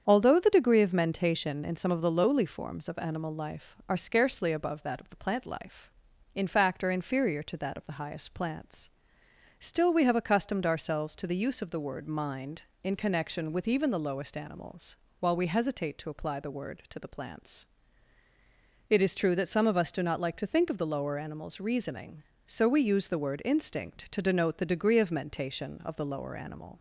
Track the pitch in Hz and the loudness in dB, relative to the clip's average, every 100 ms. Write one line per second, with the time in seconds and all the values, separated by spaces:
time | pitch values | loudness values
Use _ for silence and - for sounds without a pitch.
0 | - 208 240 330 381 370 240 226 202 180 | 8 8 8 8 8 6 8 6 6 4
1 | 165 - 175 165 156 143 165 165 180 170 | 2 2 2 2 -2 -4 -4 -2 0 2
2 | 170 165 208 285 196 - - 170 160 165 | 2 4 4 4 0 -2 -8 -8 -8 -6
3 | 165 160 160 156 156 160 - - - 185 | -4 -4 -4 -6 -8 -8 -14 -20 -4 -4
4 | - 226 254 - 170 156 - 151 147 - | 2 2 2 2 -2 0 -4 -6 -6 -8
5 | - 175 - 240 - - - - - _ | -10 -8 -4 -4 -6 -10 -12 -18 -20 _
6 | _ _ _ - 196 208 185 - 185 185 | _ _ _ -4 0 4 2 2 -2 -2
7 | - 262 247 147 - 160 139 - - 135 | 0 0 2 0 -6 -6 -6 -8 -12 -10
8 | 147 147 - - 170 156 - - - _ | -8 -8 -12 -6 -6 -6 -10 -12 -12 _
9 | _ _ _ _ _ _ - - 349 330 | _ _ _ _ _ _ -4 2 4 6
10 | 254 233 - 202 - 202 170 165 - 156 | 4 4 2 2 2 -2 0 0 -2 -2
11 | 151 - 170 180 240 262 175 165 143 135 | -2 -6 -4 -2 -2 -2 -6 -6 -6 -6
12 | 147 151 147 135 135 160 _ _ 190 196 | -6 -4 -4 -6 -8 -12 _ _ -6 -2
13 | 214 170 165 - 156 175 226 262 294 185 | 0 0 -2 -4 -4 -2 0 0 0 0
14 | 147 135 143 147 151 160 - 175 - - | -2 -4 -6 -10 -12 -12 -14 -12 -12 -12
15 | _ _ 175 175 180 202 240 - 156 - | _ _ 0 2 2 0 0 -2 -6 -6
16 | - 147 160 143 147 139 139 - _ 151 | -10 -6 -6 -4 -6 -8 -10 -12 _ -14
17 | - - 127 78 - - - _ _ _ | -12 -12 -12 -12 -12 -12 -12 _ _ _
18 | _ _ _ _ _ _ _ _ _ 214 | _ _ _ _ _ _ _ _ _ 4
19 | 190 - 196 175 185 220 220 180 165 - | 4 2 2 2 0 2 4 4 0 0
20 | 175 165 175 - 202 320 349 214 160 147 | -2 0 -2 -4 0 2 2 0 -2 -2
21 | 143 143 151 156 156 - 202 240 170 117 | -2 -4 -6 -10 -10 -6 -2 -2 -2 -8
22 | 104 156 - _ - - 226 302 226 196 | -12 -16 -20 _ -12 2 4 4 4 2
23 | - 165 143 143 - 302 - 147 87 - | 2 -2 -2 -2 0 0 0 -6 -8 -12
24 | - - 185 185 165 - 165 170 202 226 | -8 -2 0 2 2 0 -2 2 4 4
25 | 190 156 143 - 135 - 143 - - 156 | 4 -2 -4 -6 -6 -6 -8 -8 -10 -6
26 | 147 139 131 - 143 - 170 - | -4 -4 -8 -10 -10 -12 -14 -16